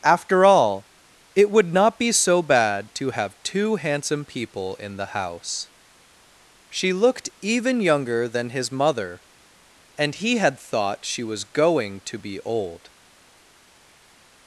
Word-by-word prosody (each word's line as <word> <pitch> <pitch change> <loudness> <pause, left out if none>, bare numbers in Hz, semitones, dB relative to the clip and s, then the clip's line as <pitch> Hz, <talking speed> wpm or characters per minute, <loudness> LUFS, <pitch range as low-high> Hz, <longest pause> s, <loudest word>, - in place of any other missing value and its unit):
After 185 +2 +5
all, 105 - +5 0.5
it 200 +1 +6
would 210 -5 +4
not 215 +5 +4
be 235 -2 +2
so 180 -4 +5
bad 105 - +2
to 135 -1 -4
have 100 -4 -6
two 210 +3 -1
handsome 145 -4 -3
people 100 -7 -8
in 100 -1 -13
the 100 0 -7
house. 85 -3 -6 1.0
She 185 - -1
looked 240 +8 +1
even 240 +4 0
younger 135 - +1
than 120 0 -4
his 125 -2 -4
mother, 135 - -2 0.7
and 145 -1 -1
he 230 +8 0
had 140 - +1
thought 100 +1 -4
she 120 - -4
was 110 -3 -6
going 110 - 0
to 115 - -9
be 100 -2 -11
old. 95 -7 -7
145 Hz, 135 wpm, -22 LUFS, -, 1.0 s, it